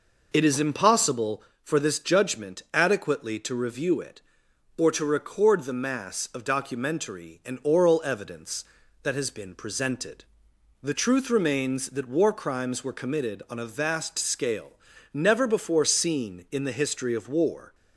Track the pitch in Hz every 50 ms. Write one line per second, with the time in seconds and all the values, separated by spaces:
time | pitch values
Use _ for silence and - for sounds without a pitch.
0 | _ _ _ _ _ _ - 156 151 151 135 139 151 151 139 - 190 214 233 220
1 | - - 135 117 110 107 107 - - _ _ _ _ - 156 147 143 151 143 -
2 | - - 165 196 208 - - 113 104 95 92 - - _ - 156 170 180 208 -
3 | - 151 143 - - 113 110 107 - - 127 120 123 120 - 123 156 185 160 110
4 | 80 64 - - _ _ _ _ _ _ _ _ _ _ _ - 165 160 156 -
5 | 156 147 147 139 - - - - 202 220 208 185 131 131 127 123 131 135 131 117
6 | 98 92 - - - - - 127 107 - 135 139 135 - 131 120 127 147 165 156
7 | - - 101 90 85 82 80 _ _ 123 127 127 - 147 156 180 180 170 160 165
8 | 160 143 127 104 101 90 85 78 80 - - - - _ _ _ _ _ _ _
9 | _ 147 127 143 139 127 - 107 101 92 87 - - 107 98 - 135 131 127 117
10 | - 73 - - - _ _ _ _ _ _ _ _ _ _ _ - 139 143 -
11 | - 240 254 269 262 - 233 214 175 151 139 135 131 131 131 131 - - 127 139
12 | 135 120 123 160 202 214 208 - - 151 131 127 127 127 127 - - 135 117 -
13 | - 123 147 156 131 110 101 101 - _ 127 117 117 113 107 139 151 156 165 160
14 | - - _ - - - - - 147 120 110 95 73 69 _ _ _ - - -
15 | - _ - 143 160 202 220 214 269 233 214 196 - - 165 160 143 - - -
16 | - 170 160 139 120 101 92 90 - _ - 135 139 135 110 123 147 135 - -
17 | 131 123 117 110 104 120 139 165 165 123 80 64 - - _ _ _ _ _